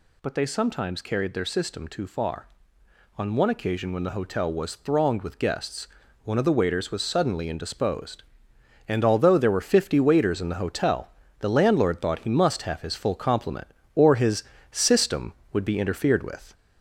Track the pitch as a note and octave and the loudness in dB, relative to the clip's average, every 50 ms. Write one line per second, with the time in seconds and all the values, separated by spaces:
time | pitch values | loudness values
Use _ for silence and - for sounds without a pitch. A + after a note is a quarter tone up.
0 | _ _ _ _ - C3+ - C#3 C#3+ C#3+ - - A3 A#3 - - G#2 F2+ F2+ A2+ | _ _ _ _ -10 -6 -2 -2 -2 -2 -2 -2 -2 -2 -2 -2 -4 -4 -4 -8
1 | - - A2+ G2+ G2 F#2 - F#2+ F#2 - - F#3 E3+ - - E2+ E2 - - - | -6 -4 -2 -2 -2 -4 -4 -6 -6 -4 -4 -4 -4 -4 -8 -12 -12 -10 -8 -10
2 | G2+ - - - A#2 F2+ - - - _ _ _ _ _ _ _ _ _ _ _ | -10 -8 -6 -4 -4 -4 -6 -8 -14 _ _ _ _ _ _ _ _ _ _ _
3 | _ _ _ - G2+ G#2 G#2+ B2+ F3+ A3+ A#3 - - F#2+ F2+ F2+ F#2 F#2 F2+ F2+ | _ _ _ -6 -4 -2 0 0 0 0 0 -2 -2 -4 -4 -2 -4 -6 -4 -4
4 | F2+ F2+ F#2 G#2 F#2 - - A2 F#2 E2 D#2+ D#2+ D#2 - - _ _ - C#3+ D3+ | -4 -4 -4 -6 -8 -6 -4 -2 -2 -2 -2 -4 -6 -8 -10 _ _ -2 0 2
5 | D#3 C#3+ A#2+ G#2 F#2 F2 - _ - G#2 - - - - - - - - - - | 2 0 0 -2 -6 -8 -6 _ -2 -2 -2 -4 -8 -12 -12 -14 -16 -16 -20 -20
6 | _ _ _ _ _ G#2+ G#2+ A#2 C3 E3+ D#3 B2 F#2 F2 F2 F2+ G2 - - G2 | _ _ _ _ _ -4 -2 0 0 2 2 2 2 2 0 -2 -4 -4 -6 -6
7 | - - - F3 F3 B2+ F#2+ E2 E2+ E2 E2 E2 E2+ - - - C3 G#2 D#2+ - | -6 -2 -2 0 0 0 -2 -2 -4 -6 -6 -8 -8 -12 -6 -4 -2 -2 -2 -4
8 | - - - - _ _ _ _ _ _ _ _ _ _ _ _ _ - A2 A2 | -8 -14 -18 -20 _ _ _ _ _ _ _ _ _ _ _ _ _ -4 -2 2
9 | A2 A2+ A2 A2+ C#3 F3+ F#3 D#3+ B2 A2+ G2 F#2 - - - F#3+ - - - C#3+ | 4 4 4 6 6 6 6 6 4 2 2 2 0 4 2 2 4 4 2 4
10 | C3 C#3+ D#3+ E3 B2 F#2 E2+ - F#2 F2 F2+ F2+ G#2 E2+ - - - D#3 F2 B1 | 4 6 4 4 4 2 0 -2 -4 -6 -4 -4 -4 -6 -4 -2 0 0 0 -2
11 | - - _ _ _ _ _ _ - G2+ A2 C#3 F#3 A3+ A3 D3+ G#2 F2 E2+ - | -6 -16 _ _ _ _ _ _ -4 0 2 4 4 4 4 4 2 2 0 -2
12 | - E2+ E2 - - A2+ A2+ D#3 F#3 E3 - - - F#2 D#2+ - - F2 - - | -2 -2 -2 -2 -2 0 2 2 2 2 0 -2 -6 -6 -6 -6 -6 -10 -10 -4
13 | - A2 F2+ - - C3+ B2 A2+ - - C#2 A1+ - _ _ _ _ _ _ - | -4 -4 -4 -2 0 0 0 0 -2 -6 -8 -8 -12 _ _ _ _ _ _ 6
14 | D3+ D#3 C#3 A#2 B2 A2+ G#2+ - - - - - - _ - - - - B3 A#3 | 6 6 6 6 4 2 2 0 -6 -14 -20 -20 -20 _ -4 -2 2 4 4 4
15 | - - - C#2 B1 - - _ - _ - G#2 F#2+ G#2 G#2+ G2 G2+ F#2 F#2 - | 4 -2 -4 -6 -6 -8 -12 _ -20 _ -4 -2 0 0 0 0 0 -2 -2 0
16 | - C#3+ B2+ - - - - - - - - _ _ _ _ _ | 2 2 2 2 0 -6 -12 -14 -16 -20 -20 _ _ _ _ _